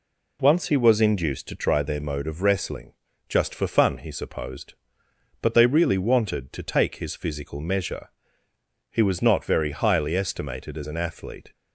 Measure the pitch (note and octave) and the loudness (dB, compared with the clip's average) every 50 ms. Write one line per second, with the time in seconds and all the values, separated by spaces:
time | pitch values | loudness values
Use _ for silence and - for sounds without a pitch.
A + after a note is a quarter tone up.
0 | _ _ _ _ _ _ _ _ C3 C#3 E3 F3+ - - D3+ C3+ A#2+ A#2 A2 G#2 | _ _ _ _ _ _ _ _ 4 4 4 4 2 0 0 6 6 6 6 6
1 | A2+ G#2+ G#2+ F2+ E2+ D2+ C2+ - - - E2+ - - E2+ D#2 D2 D2 C#2+ D2 D2+ | 4 4 4 2 0 -2 -2 -4 -8 -12 -10 -4 0 0 2 2 0 -2 -4 -4
2 | D2 D2 C#2+ C#2+ C#2+ D#2+ D#2 E2 F#2+ G2+ G2 F2+ - - C#2+ A#1+ A#1 A1+ _ _ | -4 -4 -4 -2 -4 -4 -4 0 2 2 2 0 -2 -8 -8 -10 -10 -16 _ _
3 | _ _ _ _ _ _ - F#2+ F2 - - - G2+ F#2 - - C#3 G2+ C#2+ C#2 | _ _ _ _ _ _ 0 0 0 0 -4 -4 -4 0 2 2 2 2 0 -4
4 | C#2 D#2 D2 - D2+ C#2 - - B1 C2 C2 C2+ - - _ _ _ _ _ _ | -8 -10 -8 -8 -10 -8 -8 -8 -8 -8 -8 -12 -14 -18 _ _ _ _ _ _
5 | _ _ _ _ _ _ _ _ - A#2 - A#2 A#2+ B2 C3+ D#3+ E3+ C#3 G2 F#2+ | _ _ _ _ _ _ _ _ -4 2 4 4 4 6 4 2 4 4 2 0
6 | F#2 A2 - - A2 - - C#2+ C2 C2+ - - D2+ - - D3+ A2 D#2 - - | 2 2 2 2 2 0 -4 -6 -6 -8 -10 -10 -10 -2 0 0 0 0 -2 -8
7 | E2+ D#2 - - - E2+ D2 D2 C#2+ - - C#2+ D2+ F2 F#2+ G2 F2 - - - | -8 -8 -8 -6 -6 -6 -4 -6 -10 -8 -8 -6 -4 -2 -2 -2 -2 -4 -8 -8
8 | - _ _ _ _ _ _ _ _ _ _ _ _ _ _ _ _ _ _ A2+ | -10 _ _ _ _ _ _ _ _ _ _ _ _ _ _ _ _ _ _ 2
9 | A2 G2 F#2 F2 A2+ A#2+ G2+ - - - F#2 E2 D#2 D2+ D2 - A#2+ G#2+ F#2+ E2 | 2 2 2 2 4 2 2 2 2 0 0 2 2 -2 -2 -2 0 2 2 2
10 | D2+ D2+ E2 F#2 G2 - - - D#2 C#2 B1+ C2 - D#2 C#2+ D2+ C#2+ D2+ D#2 E2 | 0 0 -2 -2 -2 -4 -6 -6 -6 -6 -8 -8 -10 -8 -8 -8 -6 -6 -4 -4
11 | E2+ E2 - - - B1+ A1 G1+ - - _ _ _ _ | -4 -4 -6 -10 -12 -12 -12 -12 -16 -20 _ _ _ _